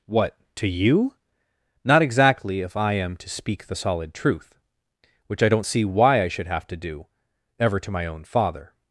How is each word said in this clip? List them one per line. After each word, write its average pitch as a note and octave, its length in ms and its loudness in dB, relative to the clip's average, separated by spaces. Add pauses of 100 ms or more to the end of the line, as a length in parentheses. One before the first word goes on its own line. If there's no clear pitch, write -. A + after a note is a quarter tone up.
"What! G#2 320 0 (180)
To - 120 -4
you? A#2 480 2 (680)
Not D3+ 200 4
exactly B2 580 2
if F2+ 160 -8
I G#2+ 180 0
am F2+ 240 -2
to - 120 -18
speak - 360 -8
the - 100 -8
solid E2 380 -6
truth; - 400 -2 (720)
which - 160 -4
I A2 60 4
don't G#2+ 180 2
see A2 220 0
why A2 380 4
I F2+ 40 -2
should F2 200 -8
have E2+ 200 -6
to F2+ 100 -10
do, D#2+ 300 -12 (520)
ever G2+ 200 0
to - 120 -8
my F2 140 -4
own D#2+ 180 -10
father. F2 500 -4 (180)